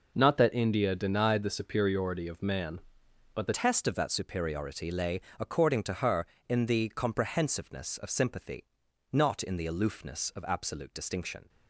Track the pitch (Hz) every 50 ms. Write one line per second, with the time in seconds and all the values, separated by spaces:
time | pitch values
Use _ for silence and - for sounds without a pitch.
0 | _ _ _ 117 131 143 147 - 123 113 - 120 117 113 104 104 101 95 95 92
1 | 101 98 98 104 107 110 110 107 104 101 - - 98 - - 107 104 98 95 95
2 | 95 90 90 87 85 85 82 - 98 98 98 95 87 80 82 - - - - -
3 | _ - _ _ - - - 107 104 - 107 - - 247 240 - - 127 90 -
4 | 82 - - - 95 - - 95 85 80 76 73 71 69 69 - - 85 87 90
5 | 90 87 87 92 - - - - - - - - 165 156 143 113 101 - 92 -
6 | 131 120 98 85 85 _ _ _ _ - 123 123 120 113 120 113 110 107 - -
7 | - 117 107 - 113 - - 175 156 139 - - 80 - - 65 - - - -
8 | - - - - 127 120 - - _ - 67 60 _ _ _ _ _ _ _ _
9 | _ _ - 135 151 139 101 - - - 92 87 80 80 85 87 107 107 - -
10 | - - 65 - - - _ 98 82 - 92 87 - - - 73 69 - _ -
11 | - - - 92 87 - - 92 - - _ _ _